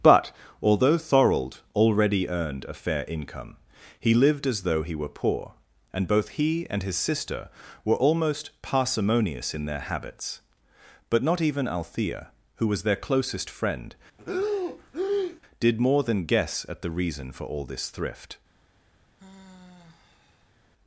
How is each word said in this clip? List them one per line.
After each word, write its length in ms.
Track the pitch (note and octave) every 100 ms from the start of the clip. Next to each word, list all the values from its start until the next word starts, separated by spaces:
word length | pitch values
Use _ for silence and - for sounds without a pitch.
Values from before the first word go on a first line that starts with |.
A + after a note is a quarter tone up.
But, 280 | D#3+ A2+ - - - _
although 340 | G#2+ G#2 C3 D#3+
Thorold 640 | - C3+ A#2+ D#2 C2 - _
already 520 | G#2 A2+ G#2 G#2 G2 F#2
earned 380 | F2 D#2+ C2+
a 80 | C#2+
fair 320 | D#2 - D2+ B1+
income, 500 | D#2+ - C2+ A1+ - _ - - -
he 160 | A#2
lived 320 | A#2 C#3 D3 C3+
as 160 | G#2+
though 180 | F2+ D#2+
he 140 | D#2+
were 140 | D#2 D2
poor, 440 | - A2+ C#2 - - _ _ _
and 140 | F#2+ F2+
both 220 | G#2 G#2
he 360 | - D3+ E3 E3
and 120 | G2+
his 160 | F#2+ F2+
sister 520 | - D3+ - C2+ - - - -
were 120 | G#2+ A2+
almost 520 | C#3 E3 D#3+ C#3+ - _
parsimonious 920 | - C3+ B2 - G2+ A#2 G2+ C2 -
in 120 | D2+
their 140 | D2+ D2
habits; 640 | - D#2+ A#1+ - - - _ _ _ _ - - _
but 100 | A#2
not 180 | C3+ F3
even 280 | D#3+ C#3 A#2+
Althea, 640 | F2 E2 - F#2+ G#1+ - _ _
who 100 | _
was 160 | A2 G2+
their 140 | G#2
closest 520 | G2 - C3+ C3 F#2+ -
friend, 480 | - G#2+ C#2+ A1 - - _ - F4 G#4 G#4 F4+ - _ D4 G4 G4+ F4+ - _ _
did 220 | A#2 A2+
more 240 | B2+ C#3+
than 200 | B2+ G#2
guess 400 | E2 A2+ E2 - -
at 140 | E2+
the 80 | F2
reason 420 | E2 F2+ C#2+ C2
for 160 | C2 A#1+
all 160 | D2
this 240 | C2+ C2 -
thrift. 500 | - D2+ - - - _ _ _ _ _ _ _ _ F#3+ F#3+ F#3+ F#3 F3+ F3+ E3+ E3 _ _ _ _ _ _ _ _